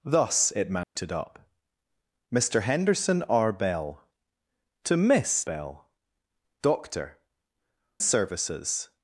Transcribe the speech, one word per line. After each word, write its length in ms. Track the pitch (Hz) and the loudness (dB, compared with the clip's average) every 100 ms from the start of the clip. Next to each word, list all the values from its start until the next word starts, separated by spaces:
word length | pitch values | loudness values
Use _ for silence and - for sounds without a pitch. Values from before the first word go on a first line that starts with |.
Thus 480 | 147 160 117 - - - | 2 2 4 2 0 0
it 140 | 92 | -2
mounted 420 | 92 87 - 85 | -2 -4 -8 -6
up: 340 | 82 - - _ _ _ _ _ _ _ _ _ | -6 -6 -14 _ _ _ _ _ _ _ _ _
Mister 300 | 123 - 113 | 0 2 0
Henderson 600 | 104 147 190 196 - 180 | 2 0 2 2 0 0
R. 280 | - 117 110 | 2 2 2
Bell, 500 | 101 98 85 76 71 _ _ _ _ _ _ _ _ | 0 -2 -2 -6 -10 _ _ _ _ _ _ _ _
To 120 | - 170 | 0 2
Miss 480 | 214 247 - - | 4 4 2 -4
Bell, 440 | - 78 71 71 _ _ _ _ _ _ _ _ | -4 -8 -8 -14 _ _ _ _ _ _ _ _
Doctor 560 | 143 151 - - 69 - _ _ _ _ _ _ _ _ | 0 0 -4 -10 -10 -16 _ _ _ _ _ _ _ _
Services! 880 | - 120 95 87 - 78 78 - - _ | 0 0 0 -4 -6 -6 -6 -8 -10 _